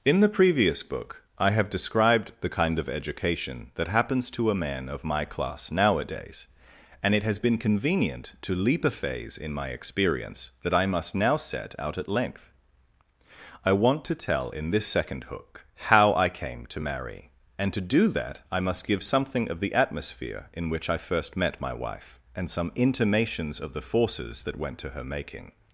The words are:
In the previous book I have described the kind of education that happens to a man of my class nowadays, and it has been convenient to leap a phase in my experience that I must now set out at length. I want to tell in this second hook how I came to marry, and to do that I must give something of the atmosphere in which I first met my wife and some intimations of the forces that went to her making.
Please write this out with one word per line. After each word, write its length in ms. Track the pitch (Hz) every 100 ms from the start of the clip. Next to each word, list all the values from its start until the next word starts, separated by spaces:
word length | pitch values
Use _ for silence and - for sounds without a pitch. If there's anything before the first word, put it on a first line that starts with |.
In 160 | 135 180
the 160 | 208
previous 460 | 208 185 151 92 73
book 400 | - 64 - - _ -
I 140 | 98
have 180 | 110 95
described 640 | 92 - 110 110 117 87 -
the 80 | -
kind 300 | - 82 80
of 100 | 76
education 760 | 71 - - 87 85 - 62 57
that 120 | - 85
happens 440 | 110 120 131 123
to 180 | - 113
a 60 |
man 340 | 98 76 67 65
of 140 | 71
my 220 | 78 76
class 460 | 73 - 67 67 -
nowadays, 760 | 85 104 82 - - - - - _ - - - -
and 100 | 101
it 80 | 104
has 160 | 107 101
been 220 | 120 113
convenient 760 | 107 104 135 190 95 62 - -
to 140 | -
leap 280 | 90 104 160
a 60 | 147
phase 480 | - 71 62 57 -
in 160 | 76
my 140 | 71 67
experience 840 | 60 - - 95 67 53 - - _
that 100 | -
I 140 | 87 98
must 260 | 90 -
now 240 | 95 110 147
set 380 | - - 53 -
out 220 | 76 92
at 100 | -
length. 400 | 107 123 - - _ _ _ _ _ _ _ _ - - -
I 100 | 95
want 300 | 98 117 151
to 100 | -
tell 340 | 156 - 76 62
in 220 | 73 80
this 160 | 104 -
second 380 | 90 78 69
hook 420 | - - - - -
how 400 | - - 110 104
I 140 | - 87
came 360 | - 65 62 58
to 100 | -
marry, 540 | 73 65 62 50 - _ _ -
and 160 | 98
to 80 | 104
do 260 | 90 143 214
that 320 | 85 62 - _
I 100 | 92
must 260 | 92 90 -
give 160 | 98
something 460 | - 135 135 127 110
of 120 | 82
the 120 | 98
atmosphere 760 | - 135 73 - - 62 50 -
in 160 | 87 82
which 220 | 80 -
I 80 | 85
first 360 | - 85 -
met 240 | 92 87 -
my 140 | 65
wife 460 | 60 58 50 - - _
and 160 | - 90
some 200 | - 85
intimations 840 | - 123 127 107 104 113 - 78 73
of 140 | 78
the 80 | 73
forces 640 | - 117 113 - 58 57
that 180 | - 69
went 180 | 73 62
to 100 | 69
her 160 | 69
making. 480 | 64 71 71 50 50 _ _